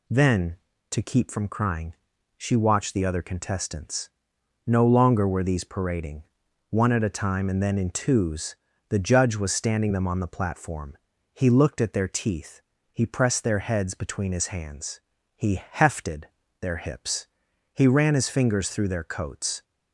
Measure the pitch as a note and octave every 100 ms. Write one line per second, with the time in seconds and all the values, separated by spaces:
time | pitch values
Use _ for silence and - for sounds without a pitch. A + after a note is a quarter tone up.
0 | _ A#2 C#3+ G#2 E2+ E2 _ _ _ -
1 | - B2+ - - G2+ - G#2 D#2+ D#2+ -
2 | _ _ _ _ - A#2+ G#2+ G#2 - G2
3 | F#2+ F2+ - F2+ - F#2+ - D2+ - -
4 | - _ _ _ _ _ - A#2 A#2+ A#2+
5 | B2+ A2+ G2 F#2+ F#2 F2+ - - F#2 F2
6 | D#2+ D2+ - _ _ _ _ G#2+ A#2+ A#2+
7 | G#2+ - G2+ F#2+ G2 F#2+ G2+ G2 F2+ -
8 | - B2 E2+ D#2 - - _ _ _ G#2+
9 | F#2 B2+ C3 G#2+ G2 - A#2 A2 G#2+ G2
10 | F#2 F2+ F2 - F2+ - - D#2+ C#2+ -
11 | _ _ _ - C3 B2 D3 - A2+ G#2+
12 | F#2 - A#2 E2 - - _ _ _ -
13 | A#2 - B2+ - A#2+ G#2 - A2 F#2 -
14 | - - G2 F2+ - F2+ D#2 D2 - -
15 | _ _ _ _ G#2+ F#2 - - D#3 -
16 | F2 D2+ - _ _ _ F#2 E2 E2+ C2+
17 | - - - _ _ _ _ - C3+ C3+
18 | D3+ D3 - C#3+ B2 G2+ F#2 - G2 F2+
19 | D#2 - D2+ - - - _ _ _